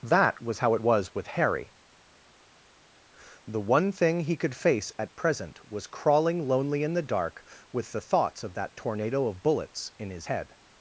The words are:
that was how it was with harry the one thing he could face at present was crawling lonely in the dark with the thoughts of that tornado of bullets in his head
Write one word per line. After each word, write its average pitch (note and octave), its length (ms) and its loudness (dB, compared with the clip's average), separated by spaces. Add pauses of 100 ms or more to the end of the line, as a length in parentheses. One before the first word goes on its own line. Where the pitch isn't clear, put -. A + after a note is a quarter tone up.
that D3+ 380 2
was A#2 180 -4
how A#2 140 4
it A2+ 80 0
was A2 340 2
with G2 140 -6
harry G2 460 -2 (1700)
the A2 140 -4
one C#3+ 300 2
thing E3+ 280 2
he D#3+ 160 -2
could C#3+ 200 -2
face C3 440 0
at G#2+ 160 -8
present G#2+ 440 -4 (100)
was G#2 180 -8
crawling D#3 580 2
lonely C#3 380 0
in D#3 100 -2
the F3 80 -2
dark F#2+ 460 -2 (240)
with A#2+ 220 -6
the G#2 80 -4
thoughts C3 420 0
of F#2 120 -10
that G2 200 -8
tornado A2+ 520 -2
of F#2 140 -6
bullets B2+ 560 -2
in G2+ 120 -8
his F2 160 -10
head - 320 -6 (260)